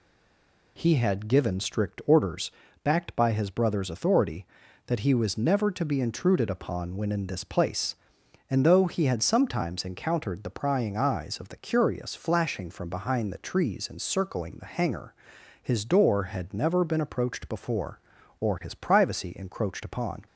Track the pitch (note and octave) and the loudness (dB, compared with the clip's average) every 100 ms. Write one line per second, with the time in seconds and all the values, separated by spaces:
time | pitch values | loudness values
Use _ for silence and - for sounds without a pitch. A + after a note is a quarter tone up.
0 | _ _ _ _ _ _ _ - E3 D3 | _ _ _ _ _ _ _ -2 2 4
1 | A#2 G2 G#2+ C3+ B2 F#2 - - G2 - | 2 0 2 2 4 -2 -2 -2 -2 -2
2 | - D3+ G2 D#2+ - - - _ C#3 E3 | 4 6 6 -4 -10 -12 -20 _ 0 0
3 | - - A#2 G#2+ G2+ G#2+ A2+ G2+ F#2+ F2+ | -2 0 2 2 -2 0 0 0 -4 -2
4 | - F#3 F#2 D#2+ - - - _ - A2+ | 2 4 2 -4 -12 -20 -20 _ -4 0
5 | A#2+ B2+ A2 - B2 G3 G#3 F3+ D#3 C#3 | 2 2 2 0 2 2 0 -2 -2 0
6 | A#2+ - F3+ D3 A2+ F#2 - F2+ F2 F#2 | -2 0 2 2 0 -2 -4 -4 -4 -4
7 | G#2 G#2 F#2+ F#2 - - D3 - - - | -2 -2 -4 -6 -2 0 2 0 -8 -10
8 | _ _ _ _ _ C3+ C#3+ F#3 F#3 - | _ _ _ _ _ 4 6 6 4 2
9 | C#3+ A#2 - A#3+ C4+ A2+ E2+ F2+ F#2 F2+ | 0 2 2 2 2 0 -4 -4 -8 -6
10 | - E3 - F2+ G#2 - C#3+ C3+ A2+ G2+ | -2 -2 -2 -6 -8 -4 -2 0 -2 0
11 | C#3 G2 D#2 - G2 - - A#3+ F3 F#2 | 0 -2 -6 -10 -10 -14 -2 2 2 0
12 | - - - E3+ E3 - F#2+ - E2+ F2+ | -8 -8 0 0 0 -4 -8 -8 -6 -4
13 | G2+ B2+ G#2 F2 - F#3+ C#3+ - - D#2+ | -2 -2 -2 -6 -4 -2 0 -4 -10 -8
14 | - F#3+ F#3 F#2 E2 - - - E3+ D#2+ | -4 -2 -2 -4 -6 -10 -10 -2 -2 -2
15 | G#1 _ - - - - - A#2 A2 F#3 | -8 _ -20 -20 -20 -12 -2 -2 4 4
16 | D#3 G2+ F#2 G2 F2 G2+ D3+ F3+ E3 D#3+ | 6 4 0 -6 -6 -2 0 2 0 0
17 | D3+ - B2 - - A2 - A2+ D2 - | -2 -2 -2 -4 -8 -8 -2 -2 -4 -10
18 | _ - - _ A2 F2+ E2+ - - G3+ | _ -20 -20 _ -2 -2 -6 -12 2 4
19 | D#3+ F#2+ F2 - F#2+ - G#2 - - - | 4 -2 -8 -10 -12 -2 -2 -2 -8 -6
20 | A2+ F2+ - | -4 -6 -12